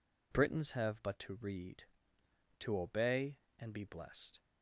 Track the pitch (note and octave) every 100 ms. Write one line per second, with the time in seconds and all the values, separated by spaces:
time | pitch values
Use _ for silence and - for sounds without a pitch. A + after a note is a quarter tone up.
0 | _ _ _ - C#3+ D#3+ D3+ B2+ A2 G#2
1 | G2+ F#2+ - F#2+ G2+ F#2+ F#2 - - _
2 | _ _ _ _ _ _ - G2+ F2 G#2+
3 | A#2+ B2+ C#3 C#3+ _ - A2+ G#2+ G2+ E2+
4 | C#2+ - - - _ _